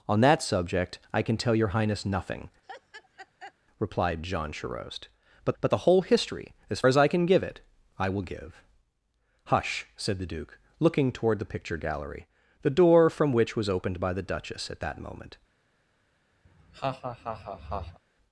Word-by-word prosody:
"On 105 +1 +3
that 155 +5 +7
subject 90 - -1 0.2
I 105 - +2
can 110 0 -1
tell 115 +1 +1
your 110 -1 +3
highness 105 0 -1
nothing," 100 -3 -5 1.3
replied 85 -2 -2
Jean 80 -3 -5
Charost; - - -9 0.4
"but - - -1
but - - 0
the - - +1
whole 185 +2 +8
history, 235 +5 0
as 105 0 -5
as 130 +2 +6
I 145 0 +8
can 175 +2 +1
give 180 -2 +5
it, - - -9 0.4
I 95 0 -1
will 100 +1 -3
give." 90 - -13 0.8
"Hush!" - - 0
said 100 -3 -3
the 95 -2 -8
duke, 80 -3 -11 0.2
looking 155 -5 +3
toward 110 -3 0
the 110 - -8
picture 85 - -6
gallery, 75 -2 -7 0.3
the 150 - +2
door 170 +1 +8
from 155 -4 +1
which 115 0 +2
was 110 -3 -1
opened 90 -1 -2
by 95 -1 -1
the 95 - -4
duchess - - -7
at - - -12
that - - -7
moment. - - -15
110 Hz, 155 wpm, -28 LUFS, 90-145 Hz, 1.3 s, whole